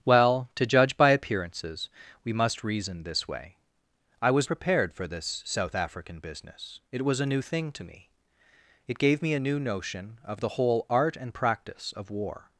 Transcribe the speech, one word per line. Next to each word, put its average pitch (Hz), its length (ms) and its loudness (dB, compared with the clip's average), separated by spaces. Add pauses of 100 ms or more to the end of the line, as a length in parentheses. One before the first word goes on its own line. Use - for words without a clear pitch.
Well, 123 520 6
to 127 100 0
judge 131 320 4
by 143 140 8
appearances, 87 760 -4 (340)
we 117 100 -4
must 113 300 0
reason 98 400 -4
this 80 240 -6
way: - 300 -10 (640)
"I 123 100 6
was 135 180 2
prepared 160 480 0
for 92 120 -6
this 82 380 -8
South - 300 -4
African 85 440 -6
business. - 640 -16 (100)
It 127 140 -4
was 139 160 0
a 139 60 0
new 139 140 0
thing 160 320 -4
to - 100 -12
me. - 260 -18 (800)
It 123 120 -6
gave 143 220 4
me 160 120 0
a 143 60 0
new 139 220 0
notion 104 640 -6
of 104 160 -8
the 120 100 -2
whole 120 400 2
art 143 260 2
and 127 180 -10
practice - 600 -4
of 104 160 -10
war. 104 500 -6